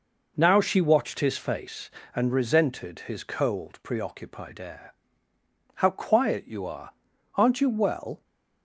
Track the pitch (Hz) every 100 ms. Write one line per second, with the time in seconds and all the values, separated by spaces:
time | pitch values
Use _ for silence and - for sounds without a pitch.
0 | _ _ _ - 170 202 202 190 156 151
1 | - - 139 - - 95 78 - - -
2 | - - 123 131 113 156 151 - 90 85
3 | - 104 - - 135 98 80 - - 117
4 | 98 - 101 - 85 - 90 78 - _
5 | _ _ _ _ _ _ _ - 190 190
6 | - 220 254 104 - 107 90 73 - _
7 | _ _ _ - 240 254 277 214 196 95
8 | - 147 _ _ _ _